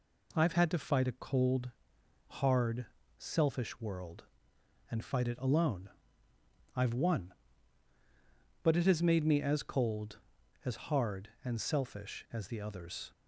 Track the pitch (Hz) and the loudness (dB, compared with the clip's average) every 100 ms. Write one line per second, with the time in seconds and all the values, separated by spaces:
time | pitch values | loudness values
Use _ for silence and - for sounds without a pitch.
0 | _ _ _ 160 165 - 170 160 - 135 | _ _ _ 2 2 4 2 0 0 2
1 | 131 - - 131 127 131 123 _ _ _ | 2 -2 -2 2 2 2 -4 _ _ _
2 | _ _ _ - 139 127 120 117 120 _ | _ _ _ -2 2 2 2 -2 -8 _
3 | _ _ - - 147 - 117 - 113 92 | _ _ -4 0 2 0 -6 -6 -6 -6
4 | 87 85 - _ _ _ _ _ _ 113 | -8 -12 -18 _ _ _ _ _ _ -6
5 | - 127 120 120 131 156 165 92 98 - | -2 -2 -2 -2 2 2 2 -2 -10 -20
6 | _ _ _ _ _ _ - - 127 120 | _ _ _ _ _ _ -8 -2 0 0
7 | 170 143 90 - _ _ _ _ _ _ | 0 0 -4 -18 _ _ _ _ _ _
8 | _ _ - _ _ _ 170 165 175 160 | _ _ -20 _ _ _ 2 4 4 4
9 | 170 165 151 147 139 147 - 135 117 107 | 4 4 4 2 2 -2 0 0 0 -2
10 | 107 - _ _ _ _ 127 - - 147 | -8 -12 _ _ _ _ -6 -6 -2 -2
11 | 113 95 107 _ 127 117 - 151 131 98 | 0 -4 -10 _ -6 -4 -2 -2 -2 -8
12 | 92 - - 117 98 110 104 98 87 - | -12 -14 -8 -8 -6 -6 -6 -8 -10 -10
13 | - _ | -12 _